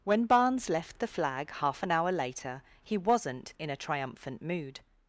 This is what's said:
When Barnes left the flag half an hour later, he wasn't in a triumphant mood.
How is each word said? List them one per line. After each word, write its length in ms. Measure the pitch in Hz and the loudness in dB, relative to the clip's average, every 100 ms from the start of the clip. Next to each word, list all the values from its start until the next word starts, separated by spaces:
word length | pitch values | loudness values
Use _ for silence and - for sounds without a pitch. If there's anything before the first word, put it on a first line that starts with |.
When 220 | 196 214 | 4 2
Barnes 420 | 233 247 254 262 - | 6 6 6 2 0
left 300 | 165 - - | -2 -4 -6
the 80 | |
flag 460 | 233 - 151 131 147 | -4 -2 -2 -2 -8
half 320 | - 143 135 | 0 0 0
an 80 | 190 | 0
hour 200 | 165 175 | 2 2
later, 520 | 185 127 - 127 131 - - | 0 -2 -6 -10 -10 -14 -20
he 140 | - 214 | -4 0
wasn't 560 | 185 240 143 127 - - | 4 4 2 -6 -12 -8
in 100 | 151 | -6
a 60 | 139 | -6
triumphant 640 | - 143 131 - 139 131 | -2 -2 -4 -8 -10 -8
mood. 380 | 151 175 139 135 _ _ | -6 -6 -6 -14 _ _